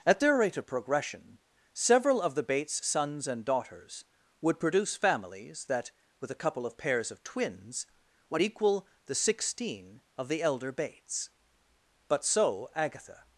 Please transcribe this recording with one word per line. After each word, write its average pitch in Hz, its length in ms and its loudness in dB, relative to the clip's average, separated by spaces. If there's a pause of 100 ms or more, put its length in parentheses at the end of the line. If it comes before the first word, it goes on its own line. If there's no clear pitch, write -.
At 196 140 6
their 294 160 6
rate 214 220 2
of 127 80 -6
progression - 720 -4 (340)
several 247 480 4
of 156 140 0
the 139 80 0
Bates 139 420 -2
sons 147 420 -2
and 117 180 -4
daughters 107 580 -4 (380)
would 156 180 2
produce 185 360 2
families 117 720 -2
that, 123 260 -2 (280)
with 135 120 -8
a 131 40 -4
couple 143 300 -2
of 117 120 -6
pairs 123 340 0
of 104 120 -16
twins, 117 600 -6 (440)
would 160 120 0
equal 202 480 2 (200)
the 135 80 -4
sixteen 120 840 -4 (160)
of 127 120 -6
the 156 120 0
elder 135 300 0
Bates; - 600 -8 (760)
but 147 160 0
so 127 520 2
Agatha. - 500 -6 (120)